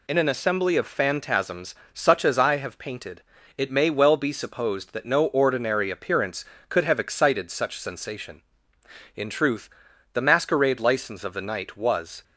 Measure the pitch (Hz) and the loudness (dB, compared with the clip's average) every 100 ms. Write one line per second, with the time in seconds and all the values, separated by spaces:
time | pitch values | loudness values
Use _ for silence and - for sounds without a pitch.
0 | - 165 151 131 185 185 180 160 117 - | 0 2 2 0 0 0 0 0 -2 0
1 | 139 147 - 110 95 90 92 - - - | 0 0 0 -2 -2 -10 -12 -18 -20 0
2 | - 170 156 127 135 147 131 - 139 123 | 2 4 2 2 2 0 -6 -12 -12 -10
3 | 98 85 _ _ - - 135 135 165 139 | -10 -14 _ _ -18 -8 -2 2 2 6
4 | 143 151 143 139 120 - 117 98 - 98 | 6 6 0 -4 -8 -2 -2 -2 -6 -12
5 | 117 139 156 131 135 127 113 107 98 92 | 0 2 2 4 4 2 0 0 -2 -4
6 | - 165 98 - - - _ 180 156 131 | -2 0 0 -6 -16 -20 _ 0 2 0
7 | - - 147 107 87 - 110 - - 90 | -2 2 2 2 -6 -6 -6 -6 -10 -8
8 | - 107 - 76 _ _ _ _ _ - | -10 -10 -12 -16 _ _ _ _ _ -20
9 | - - 107 - 151 110 - - - _ | -18 -10 -8 0 0 0 -8 -20 -20 _
10 | _ 123 135 165 - 156 135 123 117 131 | _ -2 4 2 2 2 2 2 2 0
11 | - 101 98 95 98 107 - - 117 95 | -4 -8 -8 -6 -6 -6 -8 -4 -2 -2
12 | 82 - _ | -4 -16 _